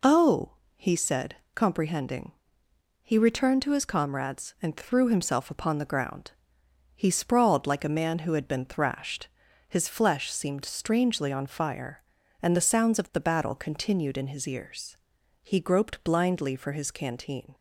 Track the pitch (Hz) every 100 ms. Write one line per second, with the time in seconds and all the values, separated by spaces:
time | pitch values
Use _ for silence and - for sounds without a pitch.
0 | 262 320 330 170 - _ _ _ - 170
1 | - 135 - - _ - 214 - 156 160
2 | 135 131 - _ _ _ _ _ _ _
3 | _ 220 226 226 262 269 277 285 - 180
4 | 143 139 135 139 - _ 165 - - 247
5 | 254 202 - 131 - - 165 151 147 135
6 | 123 - - _ _ _ _ _ _ _
7 | 190 - - 247 233 143 - 143 151 156
8 | 160 165 165 156 131 131 131 - 139 -
9 | - - - _ _ _ _ 180 175 -
10 | 214 143 - - 147 143 - - - 226
11 | 247 - 143 135 139 - 156 127 127 135
12 | _ _ _ _ 170 175 - 226 226 220
13 | 175 165 165 165 - - - 151 - 190
14 | 143 135 139 139 135 127 - - - -
15 | _ _ _ _ - 190 - 185 220 -
16 | - 165 180 180 139 131 - 147 139 -
17 | 139 120 - 135 - -